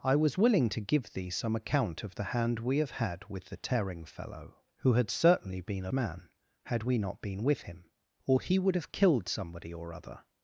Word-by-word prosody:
I 130 +1 +4
was 150 0 +3
willing 200 - +5
to 110 - -3
give 130 +3 0
thee 90 -1 -5
some 110 +5 -1
account 115 - -1
of 100 -4 -8
the 105 - -4
hand 115 +2 0
we 130 +5 +1
have 155 -2 0
had 105 -3 -4
with 95 -3 -8
the - - -10
tearing 95 -9 -2
fellow, - - -13 0.2
who 130 - +4
had 120 -2 +2
certainly 95 - +4
been 95 +1 -5
a 95 - -4
man, 110 -10 -3 0.4
had 115 -2 -2
we 125 +1 +1
not 100 -2 -4
been 100 0 -5
with 140 +2 +2
him; 85 -1 -14 0.4
or 130 -1 +5
he 185 +1 +2
would 190 0 +2
have 180 - -3
killed 155 - +4
somebody 85 -1 -5
or 85 0 -9
other. 90 - -13
115 Hz, 220 wpm, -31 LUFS, 95-135 Hz, 0.4 s, willing